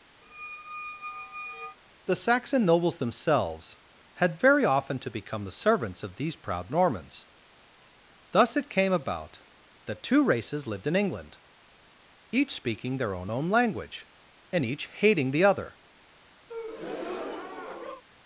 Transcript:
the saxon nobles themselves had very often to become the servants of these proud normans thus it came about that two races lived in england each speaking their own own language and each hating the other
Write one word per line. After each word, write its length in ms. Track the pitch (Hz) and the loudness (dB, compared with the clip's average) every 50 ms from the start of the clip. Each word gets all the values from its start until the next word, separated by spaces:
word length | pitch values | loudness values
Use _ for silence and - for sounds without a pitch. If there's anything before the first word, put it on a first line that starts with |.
| _ - - - - - 1077 1077 1077 1077 1077 1077 1077 1077 1077 1077 1077 1077 1077 1077 1077 1077 1077 1077 1077 1077 1077 1077 1077 1077 1077 1077 1077 1077 1077 - - - - - - | _ -20 -20 -20 -20 -18 -14 -12 -12 -12 -12 -14 -14 -12 -12 -10 -10 -12 -12 -12 -12 -12 -12 -12 -14 -12 -12 -12 -10 -10 -10 -12 -12 -14 -14 -18 -20 -20 -20 -12 -4
the 100 | - 180 | -4 -2
saxon 480 | - - - 156 147 - - - - 208 | -2 2 2 0 0 0 0 0 2 4
nobles 340 | 175 165 175 170 170 - | 4 4 4 4 0 0
themselves 800 | - 135 117 - - - 165 151 123 98 82 80 82 - - - - - - - - - - - | 0 -4 -4 -4 -2 2 2 4 4 2 0 -4 -8 -12 -16 -18 -20 -20 -20 -20 -20 -20 -20 -2
had 240 | - 180 175 160 - | 0 0 0 2 4
very 240 | - 262 285 294 254 | 6 6 6 6 6
often 360 | 160 135 139 - - 139 127 | 4 4 2 2 0 -6 -6
to 100 | - 123 | -6 -6
become 320 | - 110 - - - 107 | -8 -8 -6 -6 -6 -6
the 160 | 104 95 - | -6 -6 -8
servants 460 | - - 214 226 190 123 98 90 - - | 0 2 4 4 4 0 -4 -6 -8 -8
of 100 | 101 92 | -10 -6
these 220 | - 139 165 151 | -4 -4 -4 -4
proud 340 | - - - 92 87 90 92 | -6 -4 -4 -4 -4 -4 0
normans 560 | 135 170 185 170 120 87 71 - - - - - - - - - - - - - - - - - - - - - - - - - | 2 4 4 4 2 -2 -6 -12 -16 -16 -18 -20 -20 -20 -20 -20 -20 -20 -20 -20 -20 -20 -20 -20 -20 -20 -20 -20 -20 -20 -20 2
thus 260 | - 185 240 233 - | 4 4 6 6 4
it 140 | 294 - - | -2 -2 0
came 220 | - 190 190 190 | 0 2 2 4
about 480 | 185 170 - - 87 80 78 73 - - - - - - - - - - - | 2 0 0 -2 -6 -6 -8 -12 -16 -20 -20 -20 -20 -20 -20 -20 -20 -14 -8
that 180 | - 107 - - | -8 -8 -8 -2
two 180 | - 240 294 | 2 4 4
races 460 | 285 226 135 120 104 - - 147 135 | 6 6 4 2 0 -4 -6 -4 -4
lived 180 | 113 107 95 - | -4 -6 -4 -2
in 100 | 147 165 | 0 2
england 420 | 196 208 180 123 90 80 78 - - - - - - - - - - - - - - - - - - - - | 2 2 0 -2 -6 -10 -14 -18 -20 -20 -20 -20 -20 -20 -20 -20 -20 -20 -20 -20 -20 -20 -20 -20 -20 -12 -2
each 220 | - 254 285 - | 2 2 2 2
speaking 460 | - - - 123 110 - - 127 135 | -2 -2 -2 -2 -2 -2 -4 -4 -2
their 180 | 131 127 104 95 | -2 -2 -2 -2
own 160 | 90 90 98 | -4 -4 -4
own 200 | 110 127 156 175 | -4 -2 0 4
language 580 | 202 233 247 226 147 104 - 104 - - - - - - - - - - - - | 4 4 4 4 0 -4 -8 -8 -12 -16 -16 -18 -20 -20 -20 -20 -20 -20 -10 -2
and 140 | - 175 135 | 0 0 0
each 220 | 110 131 - - | 0 -2 -4 -6
hating 440 | - - - - 214 214 165 127 131 | -10 -2 4 4 6 6 6 2 2
the 140 | 135 151 185 | 2 4 6
other 320 | 202 185 120 85 - - - - - - - - - - - - - - - - - 466 453 453 440 - - - - - - 339 339 359 359 - - 330 - - - - - - - - 339 - - 554 - - - - - - | 6 4 2 -4 -8 -12 -20 -20 -20 -20 -20 -20 -20 -20 -20 -20 -20 -20 -20 -18 -12 -12 -10 -10 -10 -10 -10 -10 -8 -8 -8 -6 -8 -8 -8 -8 -8 -10 -10 -10 -12 -12 -12 -12 -12 -12 -12 -12 -12 -12 -14 -18 -20 -20 -20 -20